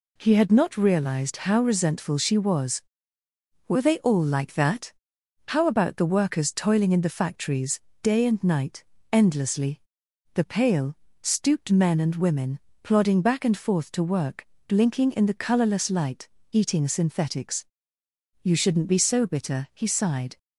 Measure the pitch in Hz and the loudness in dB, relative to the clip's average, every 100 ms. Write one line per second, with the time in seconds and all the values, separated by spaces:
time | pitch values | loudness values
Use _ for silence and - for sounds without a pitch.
0 | _ _ 220 214 208 220 339 - 202 175 | _ _ 4 4 6 4 4 2 2 2
1 | 139 131 135 - 180 220 247 196 165 156 | 0 -4 -6 -6 -2 0 0 0 0 -2
2 | - 143 - 214 202 160 127 - _ _ | -4 -2 0 0 0 -2 -2 -8 _ _
3 | _ _ _ _ _ _ _ 254 269 320 | _ _ _ _ _ _ _ 0 2 0
4 | 247 196 151 139 139 - 143 233 - _ | 2 2 2 0 -2 0 0 0 -10 _
5 | _ _ _ _ - 294 339 220 175 - | _ _ _ _ -6 0 2 2 -2 0
6 | 165 190 202 - 147 - 214 214 196 180 | 0 0 0 -2 -4 -2 0 2 2 2
7 | 170 - 170 - - 135 131 - _ _ | 0 -2 -6 -4 -4 -4 -4 -8 _ _
8 | 214 220 240 220 180 151 135 - _ - | 0 0 0 0 0 0 -2 -10 _ -20
9 | _ 220 202 147 135 - 139 147 _ _ | _ 2 4 2 -4 -4 -6 -6 _ _
10 | _ _ _ - 165 190 254 170 135 - | _ _ _ -6 -4 0 0 0 -2 -8
11 | - _ - - 277 302 - 190 180 160 | -20 _ -6 -2 0 0 2 2 4 2
12 | 160 170 180 143 131 139 _ _ - 214 | 0 0 -2 -2 -4 -8 _ _ 0 2
13 | 202 190 190 262 254 202 - 180 - - | 4 2 2 0 -2 -2 0 -2 -2 -4
14 | 170 190 135 - - - - 196 233 247 | -2 -2 -4 -8 -20 -20 -2 2 2 2
15 | 262 233 208 202 - 240 226 196 - 185 | -2 0 -2 -2 -2 0 0 -2 -2 -2
16 | 143 127 - - _ 220 202 175 143 - | -2 -6 -16 -20 _ -2 0 0 -2 0
17 | 165 - 151 139 123 - - _ _ _ | -2 -2 -4 -6 -8 -10 -12 _ _ _
18 | _ _ _ _ 185 165 196 165 160 185 | _ _ _ _ -2 0 2 0 0 0
19 | - 247 226 147 - 135 135 _ 220 - | 2 0 0 -4 -4 -6 -6 _ -4 -2
20 | 196 131 127 - _ | -2 -2 -6 -12 _